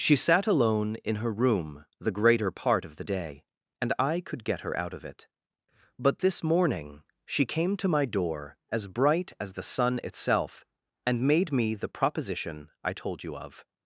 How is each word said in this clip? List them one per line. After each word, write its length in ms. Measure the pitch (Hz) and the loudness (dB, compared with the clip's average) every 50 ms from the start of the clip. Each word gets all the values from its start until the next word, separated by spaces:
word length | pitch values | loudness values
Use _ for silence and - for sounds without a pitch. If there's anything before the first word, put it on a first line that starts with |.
| - | 6
She 120 | - 151 | 4 4
sat 320 | 131 - - 165 190 202 | 4 6 4 2 2 2
alone 480 | 220 190 143 120 110 110 107 107 107 110 - _ | 2 2 4 4 4 4 2 0 -2 -4 -4 _
in 140 | 107 110 | -4 -2
her 140 | 104 113 117 | -2 -2 -4
room 540 | 107 104 123 127 113 92 80 76 73 71 78 _ _ _ | 0 2 2 2 2 2 0 -4 -10 -14 -16 _ _ _
the 100 | - 110 | -4 -2
greater 400 | 92 101 107 117 120 110 107 95 | 0 4 6 6 6 6 2 -4
part 360 | - - - 127 117 95 - | -4 -2 0 0 0 0 0
of 100 | 80 76 | -8 -10
the 80 | - | -10
day, 420 | 85 87 98 92 87 78 71 71 _ _ _ _ _ _ _ _ | -6 -4 -4 -4 -4 -6 -10 -12 _ _ _ _ _ _ _ _
and 100 | 120 120 - | -4 -2 0
I 240 | - 131 143 160 180 | 0 0 0 0 -2
could 240 | 175 - - 117 107 | -4 -6 -10 -6 -2
get 160 | - 95 - | -4 -4 -2
her 160 | - 87 - | -2 -4 -4
out 160 | - 87 87 90 | -4 -4 -6 -8
of 100 | 73 78 | -10 -10
it. 240 | 73 71 - - _ _ _ _ _ _ _ _ _ _ _ _ _ _ | -12 -14 -14 -20 _ _ _ _ _ _ _ _ _ _ _ _ _ _
But 220 | - 127 139 131 _ | 0 0 0 2 _
this 240 | - 190 180 - - | 0 0 0 0 0
morning 580 | 156 160 180 185 151 104 82 73 73 73 73 _ _ _ _ _ | 2 2 4 4 2 0 -2 -6 -10 -14 -18 _ _ _ _ _
she 220 | - - - 143 | -6 0 0 0
came 280 | - - 160 170 185 202 | 0 0 -2 0 0 0
to 120 | 190 - 185 | -2 0 0
my 160 | 165 147 143 | 2 0 0
door 540 | 123 101 101 90 82 78 73 73 73 - _ _ _ | 0 0 0 0 0 -2 -4 -8 -12 -14 _ _ _
as 160 | 110 113 101 | -4 -4 -4
bright 460 | 98 92 120 131 143 160 175 180 - - _ | -4 0 2 4 4 4 2 -2 -6 -8 _
as 120 | 104 98 95 | -8 -6 -6
the 100 | 95 92 | -6 -4
sun 360 | - - - 123 123 123 123 - | -2 0 0 2 2 0 -2 -4
itself 600 | - - - - 127 113 98 78 - - - - _ _ _ _ _ _ _ _ | -6 -6 -4 0 2 2 2 0 -4 -8 -20 -20 _ _ _ _ _ _ _ _
and 200 | 127 123 117 123 | -2 0 2 2
made 240 | 143 151 165 190 156 | 4 4 4 2 2
me 220 | 147 127 113 110 110 | 2 2 2 0 0
the 160 | 101 - - | -2 -4 -6
proposition 800 | - - 139 147 _ 170 131 101 90 - - 85 78 76 76 - _ _ - | -2 0 0 0 _ -2 -4 -4 -6 -4 -4 -8 -8 -8 -12 -16 _ _ -4
I 100 | 90 98 | -4 -4
told 300 | - - 104 90 82 - | -4 -6 -6 -6 -6 -6
you 120 | 82 71 | -8 -8
of. 300 | 71 73 73 - - - _ _ _ _ | -8 -10 -12 -14 -18 -20 _ _ _ _